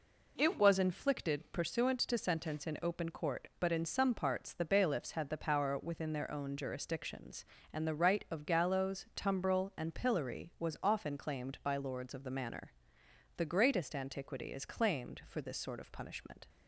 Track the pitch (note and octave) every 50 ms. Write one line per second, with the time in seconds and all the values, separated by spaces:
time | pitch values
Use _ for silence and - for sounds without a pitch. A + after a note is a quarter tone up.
0 | _ _ _ _ _ _ - - D4 D#4+ - - G3+ G3+ F#3+ F#3 F#3 F#3 E3+ -
1 | - C#4 C4 - - E3 D3 D3 - - - - E3 - - A#3 A#3+ B3+ C4 B3
2 | - - A#3+ A3+ - - E3+ D#3+ - E3 D3 D3+ - D#3+ D#3 - - E3+ E3+ -
3 | E3 E3 - - - D3 B2 - - - _ _ F#3 E3+ E3+ E3 E3 - - -
4 | C4 C4 A#3+ - - C#3 B2 - - - - - E3+ D#3 G3+ G3+ G3 D#3 C#3+ B2
5 | - - - E3 D3+ C3+ D#3 D3+ - - D3 D3 C#3+ C3+ C#3 - - E3+ E3 -
6 | D#3+ D#3 D#3 D3+ D3 - - D3 C#3+ C#3 C#3 C#3 D3 A#2 G2 C#3+ - - E3 D#3
7 | - - - - - - - - - - - - - - - D#3 D#3+ D#3+ D#3 D3+
8 | E3+ F#3 G3+ G#3+ - - E3+ D3 D3+ - E3 E3 F3 F3+ F#3+ F#3+ F#3+ F#3+ G3 -
9 | - - - - - G3+ G3 F#3 F3 F#3+ F#3 F#3 F#3+ G3 _ - D#3+ E3 - -
10 | - B3+ A#3 E3+ C3+ B2+ - D#2 - E3+ - - E3 E3 - - - G3 A3 G3+
11 | - D3+ C#3+ C#3 - D#3+ C#3+ C3 B2 C3 C3+ - - C#3+ C#3+ C#3+ C#3 C3+ C3 B2+
12 | B2+ B2+ - C3+ C3+ C3 C3 C3+ B2+ A#2 - - - - _ _ _ - _ -
13 | - - - - - _ - - E3+ D3 E3+ F#3 A3+ C#4 C4 G3+ D3 - - C#3
14 | C3 C3+ - C#3+ C#3 - C#3+ - - - - C3+ - - - - A#3 G#3+ E3 C3
15 | A#2+ - - - - - - - C3+ - A#2 - - C3 B2 A#2+ B2 - - -
16 | A#2+ - - - - - - - - - - - -